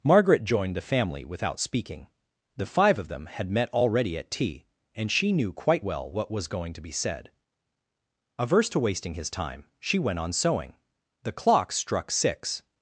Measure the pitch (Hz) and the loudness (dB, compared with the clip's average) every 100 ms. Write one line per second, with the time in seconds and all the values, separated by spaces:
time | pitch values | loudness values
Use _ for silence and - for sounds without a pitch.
0 | 139 196 190 165 104 113 95 90 - 135 | 8 6 8 4 6 2 2 -4 0 0
1 | 98 71 67 87 95 - - 127 - 73 | 2 -4 -8 -4 -4 -4 -4 -4 -4 -12
2 | 73 _ _ _ _ - 95 - 208 147 | -14 _ _ _ _ -8 -2 4 4 4
3 | 82 71 78 - 92 104 120 120 120 113 | -2 -8 -10 -6 0 0 2 2 2 2
4 | 110 80 - - 113 65 _ _ _ - | 0 -4 -6 -4 -4 -4 _ _ _ -6
5 | 110 - 202 185 104 - - 165 98 76 | -2 0 2 2 0 0 2 2 0 -4
6 | 69 95 107 107 87 92 85 82 80 - | -4 -6 -4 -6 -4 -6 -6 -10 -10 -6
7 | - 71 - _ _ _ _ _ _ _ | -6 -6 -12 _ _ _ _ _ _ _
8 | _ _ _ - 120 185 220 143 113 95 | _ _ _ -4 2 4 4 0 0 -2
9 | 90 82 76 - 78 65 - _ - 196 | -6 -8 -8 -6 -6 -8 -18 _ -2 0
10 | 127 85 82 87 170 123 67 - _ _ | 0 -2 -2 0 0 0 -4 -16 _ _
11 | _ _ - - - 190 92 - - 98 | _ _ -8 -2 2 2 2 -6 -2 -4
12 | - - - - - - _ _ | -2 -2 -2 -2 -10 -10 _ _